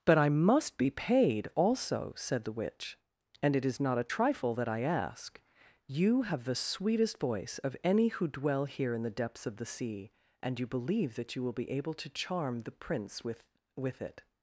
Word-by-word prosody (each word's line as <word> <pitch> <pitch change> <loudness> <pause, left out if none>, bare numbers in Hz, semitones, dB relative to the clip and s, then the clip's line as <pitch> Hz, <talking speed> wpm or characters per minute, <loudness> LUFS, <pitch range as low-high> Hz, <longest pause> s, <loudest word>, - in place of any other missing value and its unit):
"But 165 -3 +9
I 145 -1 +7
must 205 - +5
be 130 +2 +4
paid, 140 - +3
also," 205 +11 +2
said 130 -5 -2
the 110 - -5
witch, 110 -1 -6 0.4
"and 145 0 +3
it 135 - +2
is 130 -1 0
not 130 -3 +2
a 120 - -2
trifle 225 - +2
that 120 -1 -1
I 110 +1 -2
ask. - - -2 0.5
You 195 - +4
have 155 - -3
the 130 -1 -1
sweetest 220 - +1
voice 105 -7 -3
of 135 -2 -4
any 205 +6 +5
who 185 -7 -1
dwell 140 0 0
here 135 -3 -2
in 115 0 -2
the 115 -3 -5
depths 120 -2 -4
of 100 - -6
the 120 - -7
sea, 105 -4 -6 0.3
and 125 0 -3
you 125 +1 -3
believe 130 - -1
that 120 - -6
you 130 - -4
will 125 -1 -2
be 120 - -5
able 145 +4 -3
to 155 +1 -8
charm 135 -6 -3
the - - -10
prince 105 +3 -6
with 115 0 -7 0.3
with 130 -1 -5
it. - - -10
135 Hz, 205 wpm, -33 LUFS, 120-170 Hz, 0.5 s, But